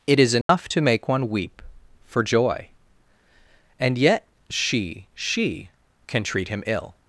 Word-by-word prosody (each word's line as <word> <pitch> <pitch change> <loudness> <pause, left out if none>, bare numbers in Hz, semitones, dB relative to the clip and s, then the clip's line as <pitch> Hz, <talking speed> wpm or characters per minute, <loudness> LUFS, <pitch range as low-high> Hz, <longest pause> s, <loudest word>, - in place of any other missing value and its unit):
It 140 0 +5
is 125 -3 +7
enough 170 +10 +3
to 170 - 0
make 120 -4 +2
one 130 -2 +1
weep 105 -5 -5 0.5
for - - 0
joy. - - +1 1.1
And 125 -1 +1
yet 145 +4 +4 0.2
she 95 -4 -2
she - - -2 0.4
can - - -1
treat 95 -1 -3
him 105 -1 -6
ill." 110 -1 -4
120 Hz, 145 wpm, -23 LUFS, 105-135 Hz, 1.1 s, is